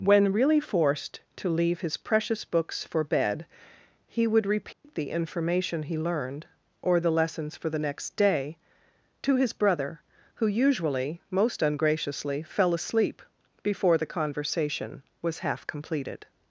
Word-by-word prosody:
When 200 Hz, 0 st, +7 dB
really 280 Hz, +8 st, +5 dB
forced 155 Hz, -, 0 dB, 0.2 s
to 185 Hz, -, -3 dB
leave 170 Hz, +1 st, +1 dB
his 165 Hz, -3 st, -1 dB
precious 220 Hz, 0 st, 0 dB
books 165 Hz, -1 st, -1 dB
for 160 Hz, -, -1 dB
bed, 145 Hz, 0 st, 0 dB, 0.6 s
he 230 Hz, -1 st, +1 dB
would 220 Hz, -2 st, +3 dB
repeat 210 Hz, +8 st, -4 dB
the 150 Hz, -3 st, -3 dB
information 170 Hz, 0 st, -1 dB
he 160 Hz, +2 st, -4 dB
learned, 155 Hz, -3 st, -3 dB, 0.3 s
or 180 Hz, -1 st, +4 dB
the 170 Hz, -1 st, +2 dB
lessons 160 Hz, -1 st, 0 dB
for 160 Hz, -, -3 dB
the 155 Hz, -, -2 dB
next 150 Hz, -1 st, -4 dB
day, 165 Hz, -7 st, +2 dB, 0.6 s
to 275 Hz, -, +3 dB
his 260 Hz, -3 st, +2 dB
brother, 165 Hz, -7 st, +1 dB, 0.3 s
who 220 Hz, -, +1 dB
usually, 170 Hz, -, +1 dB
most 200 Hz, +5 st, +1 dB
ungraciously, 150 Hz, -2 st, 0 dB
fell 175 Hz, +3 st, +1 dB
asleep 215 Hz, +6 st, 0 dB, 0.4 s
before 185 Hz, -5 st, +3 dB
the 160 Hz, -, -2 dB
conversation 150 Hz, -2 st, -2 dB, 0.2 s
was 165 Hz, -1 st, -3 dB
half -, -, -2 dB
completed. 150 Hz, -2 st, -5 dB
165 Hz, 140 wpm, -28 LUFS, 150-200 Hz, 0.6 s, When